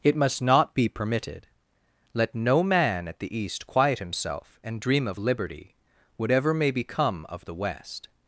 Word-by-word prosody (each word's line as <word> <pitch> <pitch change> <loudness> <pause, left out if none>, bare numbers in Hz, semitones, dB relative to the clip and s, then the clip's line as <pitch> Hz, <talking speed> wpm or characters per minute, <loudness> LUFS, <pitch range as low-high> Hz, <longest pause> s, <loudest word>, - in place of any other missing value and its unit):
It 145 +1 +5
must 135 -3 +1
not 130 +1 +5
be 120 -4 +2
permitted.... 110 +1 -5 0.7
Let 115 0 0
no 125 +7 +4
man 165 - +2
at 80 - -12
the - - -8
East 100 -7 -5
quiet 130 -1 +3
himself 85 -4 -6
and 110 -1 -8
dream 130 +2 +2
of 100 0 -6
liberty, 120 +3 -4 0.4
whatever 130 +7 +2
may 150 -3 +2
become 120 - -2
of 85 0 -11
the 85 - -11
West. 100 0 -7
120 Hz, 165 wpm, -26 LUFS, 100-135 Hz, 0.7 s, It